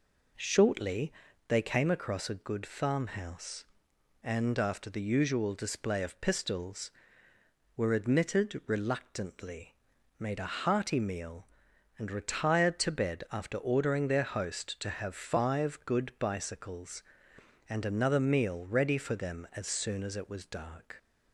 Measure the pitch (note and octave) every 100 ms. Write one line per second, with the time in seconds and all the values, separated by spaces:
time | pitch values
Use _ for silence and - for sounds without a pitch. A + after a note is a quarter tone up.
0 | _ _ _ - - - A3 - G2 F#2
1 | D3+ - - _ - A#2 - B2+ D3+ F3+
2 | - G2 - G2+ - G#2 G2+ - C#3+ C#3
3 | B2 G2 F2 F2 - - - - _ _
4 | _ _ - A2+ A#2 A#2+ G2+ G#2 G#2+ G#2
5 | G2+ B2+ D3 B2+ G#2 G2 G#2+ - A#2 G2+
6 | F2+ - - F#3 - F#2+ F2+ G2+ - -
7 | - - - _ _ _ _ - A2+ A2
8 | G#2 C#3 E3 G3 G#3 - - G#2+ G#2 B2+
9 | - - F#2 - F2+ E2 E2+ _ _ _
10 | _ _ A2 G2+ F#2 - - G#3 - C#3
11 | G#2 F2 E2 E2+ - _ _ _ _ -
12 | G#2+ G2+ - - D#3 E3 F3 E3+ - D3
13 | F#2 E2+ - A2 - G#2 - B2+ C#3+ C#3+
14 | C#3 C#3 C3+ A2+ F2+ - - - G#2 -
15 | G2+ - - A#2+ B2 C#3 D3+ - - B2
16 | B2+ _ A2 G2 - G2+ - F2+ F2 -
17 | - - - - - _ - A2 G#2+ G2+
18 | C3 C#3+ C3+ C#3 G#2+ F2 F2+ A#2+ C#3 C3+
19 | - G#2+ F#2 E2+ E2 - - - - G2
20 | G2 G2+ F#2+ G2+ - - D#2+ E2+ - -
21 | _ _ _